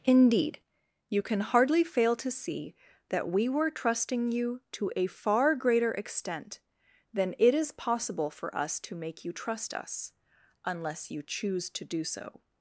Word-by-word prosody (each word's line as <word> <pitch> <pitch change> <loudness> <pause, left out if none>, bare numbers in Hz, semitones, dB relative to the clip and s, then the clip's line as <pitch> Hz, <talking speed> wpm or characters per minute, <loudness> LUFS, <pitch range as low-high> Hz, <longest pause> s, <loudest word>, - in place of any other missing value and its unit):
Indeed, 255 +4 +7 0.5
you 205 -3 +2
can 205 0 -1
hardly 260 +10 +5
fail 235 -9 +3
to 255 +2 -4
see 255 0 -6 0.3
that - - -1
we 200 +8 +2
were 305 +4 +2
trusting 240 -3 0
you 240 +1 -2
to 200 - -3
a 185 - +1
far 230 - +3
greater 235 -3 +3
extent 205 - -5 0.5
than 190 -3 0
it 240 +2 +8
is 305 0 +1
possible 235 - -2
for 150 - -9
us 145 +3 -1
to 195 - -10
make 160 -1 -9
you 170 - -5
trust 225 +2 -5
us, - - -6 0.5
unless 165 -3 -5
you 150 - -7
choose 185 +2 -3
to - - -6
do 160 -2 -4
so. - - -7
230 Hz, 160 wpm, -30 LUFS, 185-255 Hz, 0.5 s, it